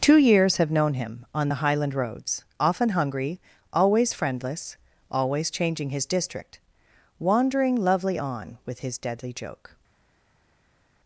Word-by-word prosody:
Two 295 Hz, +1 st, +9 dB
years 205 Hz, -, +7 dB
have 165 Hz, -3 st, +2 dB
known 150 Hz, -2 st, +2 dB
him 120 Hz, 0 st, -8 dB
on 150 Hz, -1 st, -1 dB
the 145 Hz, -2 st, -2 dB
Highland 145 Hz, -1 st, +1 dB
roads, 125 Hz, -5 st, -4 dB
often 180 Hz, +10 st, +2 dB
hungry, 150 Hz, -3 st, -2 dB, 0.3 s
always 205 Hz, +8 st, +4 dB
friendless, 130 Hz, -1 st, -5 dB, 0.3 s
always 140 Hz, +4 st, 0 dB
changing 165 Hz, -4 st, -2 dB
his 140 Hz, -1 st, -2 dB
district, 180 Hz, +3 st, -4 dB, 0.6 s
wandering 255 Hz, +7 st, +2 dB
lovely 190 Hz, -3 st, +1 dB
on 120 Hz, -4 st, -7 dB
with 125 Hz, 0 st, -9 dB
his 125 Hz, -2 st, -6 dB
deadly 125 Hz, 0 st, -7 dB
joke. -, -, -13 dB
150 Hz, 130 wpm, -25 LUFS, 130-185 Hz, 0.6 s, Two